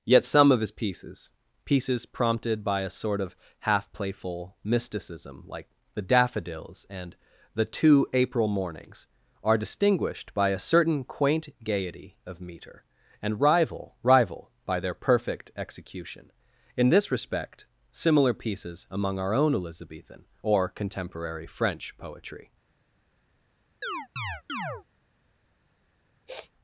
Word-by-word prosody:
Yet 125 +2 +7
some 145 -1 +8
of 125 -4 +4
his 105 -2 -2
pieces, 105 -5 -7 0.3
pieces 130 -3 +1
prompted 115 -2 -1
by 100 -2 0
a 95 - -4
sort 100 +2 -2
of 95 - -6 0.2
half - - +1
playful 90 -2 -7
mysticism, 105 - -4
like - - -11 0.3
the - - -4
Daffodils 95 -7 0
and 90 -3 -10 0.4
The 110 0 +1
Two 150 +1 +5
April 125 -3 +2
Mornings, 95 -6 -6 0.4
are 110 0 +4
distinguished 195 - 0
by 100 -1 +2
a 95 -1 -1
certain 165 - +3
quaint 150 +4 0
gaiety 100 -5 -4
of 90 -1 -12
metre, 90 -2 -15 0.4
and 105 0 -3
rival 155 +3 +3
rival 125 -7 +4
by - - -1
their - - -3
perfect - - 0
execution, - - -10 0.5
in 125 0 +5
this 200 +6 +5
respect, - - -4 0.2
similar 145 -6 +4
pieces 95 -6 -7
among 95 0 -3
our 95 +2 -1
own 145 +4 +4
Elizabethan, 85 - -8 0.2
or 100 -4 +2
contemporary 85 -5 -7
French - - -3
poetry. - - -13
105 Hz, 115 wpm, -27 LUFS, 95-125 Hz, 0.5 s, some